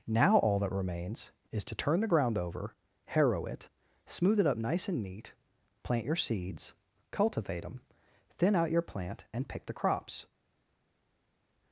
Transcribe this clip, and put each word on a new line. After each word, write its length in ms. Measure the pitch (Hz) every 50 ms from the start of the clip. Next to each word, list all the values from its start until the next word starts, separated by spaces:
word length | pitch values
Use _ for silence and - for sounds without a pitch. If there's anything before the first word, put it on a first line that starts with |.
| _
Now 300 | - 110 113 135 180 220
all 220 | 208 - 110 101 101
that 120 | 101 92
remains 600 | - 98 95 92 87 85 87 90 110 - - - _ _ _ _
is 120 | - 107 -
to 100 | - -
turn 260 | - - 143 160 190
the 60 | 220
ground 300 | 208 180 156 135 120 113
over, 380 | 98 87 87 82 85 92 - _ _ _ _ _ _ _
harrow 400 | - - 156 151 127 104 85 -
it, 240 | - - - - - _ _ _ _ _ _ _
smooth 340 | - - - 175 190 220 208
it 80 | 180
up 100 | 151 123
nice 320 | 110 113 117 151 185 -
and 160 | - 180 131 101
neat, 300 | 95 92 101 - - - _ _ _ _ _ _ _ _ _ _
plant 220 | - 123 117 -
your 100 | 127 160
seeds, 580 | - - - 117 95 90 92 85 78 - - - _ _ _ _ _ _ _
cultivate 500 | - - 202 226 - - 101 - 90 87
them, 200 | - - - 123 _ _ _ _ _ _ _ _ _ _ _
thin 180 | - 175 185 208
out 160 | 175 170 156
your 100 | 160 170
plant 440 | 170 - - 101 90 90 - - - _ -
and 140 | 120 131
pick 180 | - - - _
the 80 | - 117
crops. 520 | - - 190 135 - - - - - - _ _ _ _ _ _ _ _ _ _ _ _ _ _ _ _ _ _ _ _ _ _ _ _ _ _ _ _ _